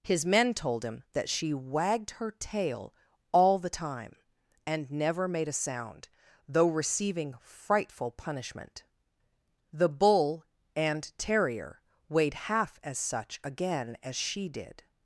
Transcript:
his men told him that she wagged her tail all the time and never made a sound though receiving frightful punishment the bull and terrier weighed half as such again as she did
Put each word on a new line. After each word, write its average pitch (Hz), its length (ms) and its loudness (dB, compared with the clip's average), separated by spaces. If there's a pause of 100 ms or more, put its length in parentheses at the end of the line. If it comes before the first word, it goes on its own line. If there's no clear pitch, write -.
his 165 220 2
men 226 280 4
told 120 300 -2
him 120 200 -8 (100)
that - 160 -4
she 156 240 -2
wagged 156 580 0
her - 200 -6
tail 147 640 -4 (380)
all 185 280 8
the 175 100 -4
time 135 460 -8 (500)
and 156 260 -4
never 160 360 0
made 165 200 0
a 147 60 -4
sound 120 560 -6 (380)
though 160 200 6
receiving 160 720 -2
frightful - 720 -2
punishment - 720 -10 (880)
the 160 180 4
bull 160 560 4 (300)
and 156 420 0
terrier 127 640 -2 (280)
weighed 151 240 2
half - 500 -2
as 135 160 -8
such - 440 -6
again 135 600 -4
as 131 120 -8
she - 340 -4
did 127 340 -12 (220)